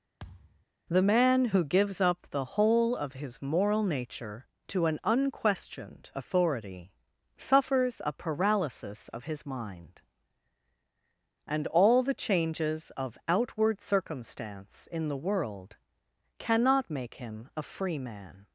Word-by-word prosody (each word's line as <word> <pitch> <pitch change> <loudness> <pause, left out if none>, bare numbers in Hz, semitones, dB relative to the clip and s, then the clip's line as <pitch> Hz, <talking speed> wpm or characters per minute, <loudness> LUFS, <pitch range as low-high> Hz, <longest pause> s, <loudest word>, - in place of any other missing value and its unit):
The 185 +2 +4
man 250 +5 +5
who 195 -6 +2
gives 195 +5 +2
up 180 -1 +2
the 135 +4 -4
whole 230 +3 +4
of 145 -2 -5
his 135 0 -8
moral 200 +9 +2
nature 125 - -4 0.2
to 180 -4 +1
an 155 -1 0
unquestioned 225 -4 -1
authority 105 - -2 0.4
suffers 260 -2 +3
a 150 - 0
paralysis 160 - -1
of 120 +5 -11
his 155 -1 -5
mind, 105 -11 -9 1.4
and 150 +1 -3
all 220 +9 +6
the 275 +1 0
changes 160 -6 0
of 130 -4 -6
outward 220 +3 +1
circumstance 120 - -3
in 160 -2 -2
the 145 - -2
world 135 - -4 0.6
cannot 255 +4 +3
make 130 -7 -6
him 115 +1 -11
a 155 - -4
free 180 -3 -4
man. 100 - -11
160 Hz, 120 wpm, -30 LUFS, 130-210 Hz, 1.4 s, all